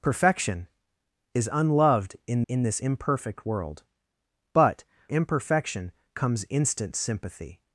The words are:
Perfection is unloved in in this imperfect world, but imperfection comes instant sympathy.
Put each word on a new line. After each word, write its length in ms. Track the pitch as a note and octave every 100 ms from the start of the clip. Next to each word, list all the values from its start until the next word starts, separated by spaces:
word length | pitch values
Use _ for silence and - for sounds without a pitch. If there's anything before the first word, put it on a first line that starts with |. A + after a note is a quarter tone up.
Perfection 640 | D3 - F3+ F#3 - F2 F2+ _ _ _ _ _ _
is 120 | B2 A2+
unloved 640 | D3 D#3 D3+ D3+ A#2 G2 -
in 160 | - A#2+ A#2
in 160 | B2+
this 180 | A#2+ -
imperfect 720 | C3 C3+ - C3+ A2+ - A2
world, 380 | G#2+ D#2+ D2+ _ _ _ _ _ _ _
but 300 | D#3+ C3+ - - _ _
imperfection 840 | D3+ E3 D3+ - D#3 - G#2 F2+ _ _
comes 300 | - C3 A#2 F#2
instant 440 | C#3 D3 - G2+
sympathy. 680 | - - G#2+ F#2 - D#2 F2 _